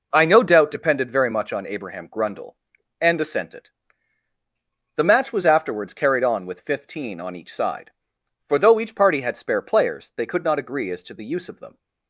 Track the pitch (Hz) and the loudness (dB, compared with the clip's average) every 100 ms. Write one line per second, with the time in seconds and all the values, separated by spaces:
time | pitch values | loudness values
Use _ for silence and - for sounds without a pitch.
0 | _ 151 160 214 180 170 151 151 165 139 | _ 2 6 6 8 6 6 0 -2 0
1 | 123 131 123 110 104 107 98 101 95 95 | 0 0 0 -2 -4 -6 -6 -8 -8 -12
2 | 85 107 107 85 - _ _ _ _ _ | -10 -4 -4 -6 -16 _ _ _ _ _
3 | 170 170 151 104 85 - _ _ _ _ | 0 0 -2 -4 -6 -16 _ _ _ _
4 | _ _ _ _ _ _ _ _ _ - | _ _ _ _ _ _ _ _ _ -2
5 | 165 233 247 220 170 156 - 107 98 - | 4 4 2 0 4 2 0 -6 -8 -2
6 | 143 131 123 107 92 90 - 139 - 160 | 0 2 2 0 -4 -12 -6 -8 -6 -10
7 | 127 87 90 90 - - 107 60 - _ | -10 -8 -10 -10 -14 -4 -4 -4 -14 _
8 | _ _ _ _ _ 143 208 220 226 - | _ _ _ _ _ 2 4 4 0 2
9 | 196 147 123 - - 107 - 214 113 73 | 2 2 -4 -6 -4 -4 0 0 0 -4
10 | - - 117 175 160 147 131 139 98 90 | -14 -8 -4 -4 -2 -4 -4 -6 -6 -8
11 | - 110 110 175 - - - _ _ _ | -10 -14 -8 -8 -8 -16 -20 _ _ _